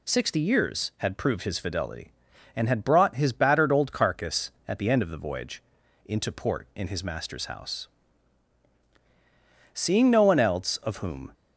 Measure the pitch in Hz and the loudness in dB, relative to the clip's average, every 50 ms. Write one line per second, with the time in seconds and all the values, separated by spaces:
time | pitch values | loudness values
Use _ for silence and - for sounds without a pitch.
0 | _ - - 247 240 - - 156 151 190 254 247 127 73 52 - - - _ _ | _ -2 -2 -2 -2 0 -2 -2 0 2 2 0 0 -2 -4 -6 -8 -8 _ _
1 | - 98 95 - - 139 120 95 - 98 87 - - 87 80 85 69 55 57 60 | -4 -4 -4 0 -2 -2 -2 0 -4 -6 -6 -4 -6 -4 -2 -2 -4 -4 -8 -14
2 | - - _ _ _ _ _ - - - _ - 113 113 127 110 - - 151 170 | -16 -18 _ _ _ _ _ -20 -20 -12 _ -4 0 0 0 -2 2 4 6 6
3 | 196 196 - 123 147 135 117 - 135 131 147 156 156 135 139 143 147 131 - - | 4 4 2 0 -2 -2 2 2 4 4 4 4 4 4 4 2 2 0 0 0
4 | 117 95 87 - - 82 - - - - _ _ _ - 104 - 98 107 131 127 | 0 0 0 -4 -6 -4 -4 -6 -6 -8 _ _ _ -8 -4 -2 0 2 2 2
5 | 98 82 80 71 78 76 69 64 62 62 - - _ _ _ _ _ _ _ _ | 2 -2 -4 -8 -6 -6 -6 -6 -8 -10 -14 -16 _ _ _ _ _ _ _ _
6 | _ - 104 107 - 120 - - - 120 87 62 - _ _ - 98 85 98 85 | _ -4 -4 -4 -4 -4 -8 -4 -4 -4 -4 -4 -8 _ _ -8 -6 -6 -6 -6
7 | 92 92 80 80 - - - 65 - - 60 - - - - - - _ _ _ | -6 -6 -8 -8 -8 -10 -10 -10 -10 -10 -10 -12 -10 -12 -12 -12 -12 _ _ _
8 | _ _ _ _ _ _ _ _ _ _ _ _ _ _ _ _ _ _ _ _ | _ _ _ _ _ _ _ _ _ _ _ _ _ _ _ _ _ _ _ _
9 | _ _ _ _ _ _ _ _ _ _ _ _ _ _ _ - - - 180 220 | _ _ _ _ _ _ _ _ _ _ _ _ _ _ _ -8 -2 2 4 4
10 | 254 254 240 220 208 196 180 143 117 101 87 92 95 - - - - 113 104 - | 6 6 6 8 8 8 6 6 4 4 2 0 -2 -4 -8 -4 -4 -6 -4 -4
11 | - 90 73 67 65 - - _ _ _ _ | -6 -6 -6 -8 -10 -14 -16 _ _ _ _